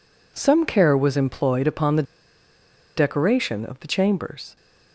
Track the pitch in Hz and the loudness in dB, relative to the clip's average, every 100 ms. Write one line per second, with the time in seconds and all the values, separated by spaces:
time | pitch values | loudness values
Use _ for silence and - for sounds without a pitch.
0 | _ _ _ - - 311 311 214 160 139 | _ _ _ -2 2 2 2 2 4 4
1 | 143 139 135 - 139 127 143 151 151 151 | 2 0 -2 0 -2 0 -2 -2 0 0
2 | 143 _ _ _ _ _ _ _ _ - | -2 _ _ _ _ _ _ _ _ -2
3 | 143 143 170 247 - 107 110 131 - - | 0 0 0 0 -2 -6 -8 -12 -6 0
4 | 196 196 - - - _ _ _ _ | 0 0 -4 -10 -18 _ _ _ _